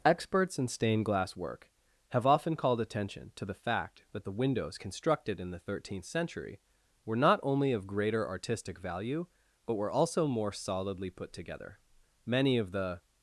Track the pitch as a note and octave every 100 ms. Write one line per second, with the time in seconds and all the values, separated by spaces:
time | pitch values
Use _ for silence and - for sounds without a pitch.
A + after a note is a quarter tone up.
0 | D3+ F3 - F#3+ F#3 - B2 - A2+ A2
1 | G#2+ G2 F#2 - D#2+ B1 - _ _ _
2 | _ B2+ B2+ D3+ E3+ D#3+ C3+ A#2 A2 G#2+
3 | G2+ - - - G2 F2+ - A2 E2 -
4 | _ G#2+ G2 G2 C3+ A2+ D2+ - G2+ -
5 | D#3+ D3+ - F#2 F2+ F2 - G2+ - G2
6 | - D#3+ E3+ - A1+ - _ _ _ _
7 | - A2+ D#3 G3+ C#3 C#3 C#3 A#2 F#2+ G2+
8 | G#2 A2+ - F#2 - A2+ - F2 F#2 F2
9 | A2+ D3+ F3 _ _ _ - A2 G3 B2+
10 | E3 - D3+ A#2 G#2+ - - F#2+ F#2+ F#2
11 | F#2+ - G2+ - E2+ D2 - G2 _ _
12 | _ _ - B2+ C3+ B2 F#2+ G2 F#2+ E2+
13 | _ _